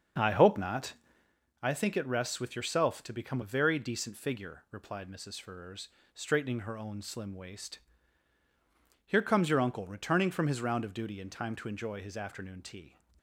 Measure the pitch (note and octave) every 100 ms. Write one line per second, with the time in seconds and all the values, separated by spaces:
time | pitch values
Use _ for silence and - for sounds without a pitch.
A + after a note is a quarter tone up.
0 | _ - G#2+ G#2 G3 D3 F#2 A#2+ - -
1 | _ _ _ _ _ _ B2 D3 G#3 F#3
2 | C3+ A#2+ B2 - B2 A#2+ - E3 D#3 -
3 | - A2+ - C3 G#2 C3 D#3 D#3 A#2+ A#2
4 | A#2 G#2 C#3+ A#2 F#2 D2+ _ G#2+ - G2+
5 | F#2 F#2+ - - - F2+ F2+ G2+ - _
6 | _ - - D3+ C3+ A#2+ G#2 A2 G#2+ G2+
7 | - - G#2 F#2+ F#2 G2+ - - _ _
8 | _ _ _ _ _ _ _ _ _ _
9 | _ G3+ G#3+ G#3+ D#3+ C#3+ B2 A#2 F#2 G2+
10 | - F3 F#3+ F3+ D#3 B2+ A#2+ A#2 A2 G2
11 | A2 G2+ F#2+ - A#2 A2 A2+ G#2 A2+ G2+
12 | G2 G#2 G2+ - F#2+ F#2 - G2 D#2 _
13 | _ _